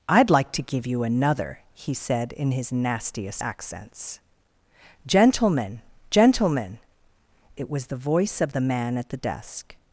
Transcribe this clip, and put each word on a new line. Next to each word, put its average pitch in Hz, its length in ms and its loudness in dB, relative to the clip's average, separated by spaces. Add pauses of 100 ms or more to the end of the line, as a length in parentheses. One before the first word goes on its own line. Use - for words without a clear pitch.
"I'd 220 200 6
like 139 240 4
to - 80 -4
give 123 240 -4
you 123 180 -2
another," 120 560 0 (140)
he - 200 -8
said 123 400 -4
in 139 180 -2
his 127 200 -4
nastiest 120 720 -4
accents. - 800 -12 (880)
"Gentlemen! 175 720 4 (300)
Gentlemen!" 165 680 4 (800)
It 123 120 -8
was 139 180 -6
the 135 100 -8
voice 156 440 -2
of 147 120 0
the 135 80 -2
man 123 360 0
at 120 120 -6
the 131 80 -8
desk. - 580 -10 (180)